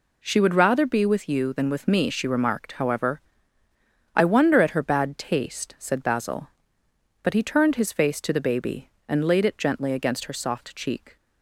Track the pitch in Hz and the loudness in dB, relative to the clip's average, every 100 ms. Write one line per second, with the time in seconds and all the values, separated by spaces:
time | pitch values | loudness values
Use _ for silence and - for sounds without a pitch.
0 | _ _ - 214 196 180 185 247 294 220 | _ _ -2 2 2 4 4 4 2 0
1 | 208 208 - 139 131 135 139 143 - 196 | 2 0 -2 -2 -2 -2 -2 -2 0 0
2 | 151 - 131 127 120 101 - - 127 120 | 0 -2 -2 0 0 -2 -8 -4 -2 0
3 | 127 151 _ _ _ _ _ _ _ _ | -2 -4 _ _ _ _ _ _ _ _
4 | _ - 170 226 320 294 160 160 147 143 | _ 2 4 4 6 4 4 0 0 -2
5 | 139 143 - 151 - - - - - 131 | -2 -6 -4 -4 -4 -10 -14 -14 -6 -4
6 | 123 117 - - - _ _ _ _ _ | -2 -4 -4 -10 -12 _ _ _ _ _
7 | _ _ - 214 220 302 311 262 214 - | _ _ -2 -2 0 2 2 2 -2 0
8 | 147 - - 151 131 123 120 107 - _ | 0 0 -4 -2 0 -2 -4 -8 -12 _
9 | - 147 156 180 208 - 147 - 135 131 | -4 -2 2 2 2 0 -4 -2 -4 -2
10 | 127 127 - 139 127 120 - - - - | -2 -4 -8 -8 -6 -6 -10 -10 -8 -8
11 | _ _ _ _ | _ _ _ _